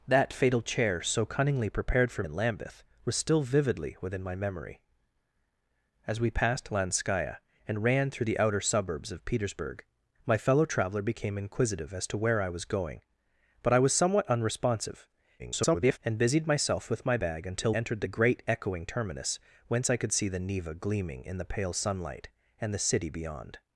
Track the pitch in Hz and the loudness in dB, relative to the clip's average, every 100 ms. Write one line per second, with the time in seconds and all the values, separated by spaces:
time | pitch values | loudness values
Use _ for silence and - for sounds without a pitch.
0 | - 135 - - 131 123 - - 110 87 | 4 4 4 2 2 4 0 0 2 0
1 | - - 110 - 143 135 104 - - 127 | 0 0 0 2 2 2 0 0 2 4
2 | 120 - 87 78 117 101 - - _ _ | 4 0 -4 0 -2 -2 -10 -16 _ _
3 | - - - 156 127 143 139 92 71 - | -4 -2 2 2 4 2 2 -2 -4 -6
4 | 92 95 92 92 101 90 52 - _ _ | -6 -6 -6 -2 -2 -4 -10 -14 _ _
5 | _ _ _ _ _ _ _ _ _ _ | _ _ _ _ _ _ _ _ _ _
6 | - 110 117 - 117 123 - 101 92 - | -6 0 0 2 0 0 -2 -2 0 -2
7 | - 95 69 - _ _ - 107 113 135 | 0 -2 -2 -8 _ _ -6 0 2 2
8 | 139 - 110 101 110 101 - 110 92 76 | 0 -2 -2 2 2 2 0 0 0 -6
9 | - 85 - 120 101 - 71 64 _ _ | -6 -8 -4 -2 -2 -4 -8 -8 _ _
10 | _ _ - 110 - 135 160 - 95 104 | _ _ 0 2 4 4 4 2 0 0
11 | 101 110 104 101 98 - 120 90 76 92 | -2 -2 -4 -4 -6 0 0 0 -6 -6
12 | - 104 110 113 92 87 - 101 82 58 | -4 -2 2 2 0 -4 -4 -2 -2 -8
13 | _ _ _ _ _ _ 120 123 135 - | _ _ _ _ _ _ 4 6 6 4
14 | 180 202 - 120 110 - 123 110 - - | 4 2 2 2 2 0 0 0 -4 -10
15 | - _ _ _ - - 117 165 120 - | -20 _ _ _ -8 0 2 4 2 2
16 | 117 110 120 151 160 147 - 90 - 117 | -4 2 2 2 2 0 0 -2 -2 -4
17 | 131 120 87 80 85 92 117 110 113 110 | 0 0 0 -4 -6 -2 0 0 -2 -4
18 | 98 104 117 - - 110 104 90 - 123 | -4 2 4 4 0 -2 -2 -4 -4 -4
19 | 104 69 - - _ _ _ 120 127 120 | -4 -6 -6 -8 _ _ _ -2 0 0
20 | 113 - 101 90 92 98 82 82 101 104 | 0 0 0 -2 -2 -4 -4 -6 -2 -2
21 | 87 64 - 92 85 - 95 - 107 95 | -2 -8 -8 -8 -4 -2 -2 -2 -2 -2
22 | 82 62 - _ _ _ 110 101 - 110 | -6 -8 -16 _ _ _ -4 -2 0 0
23 | 85 82 80 71 50 - _ | -2 -6 -8 -8 -12 -18 _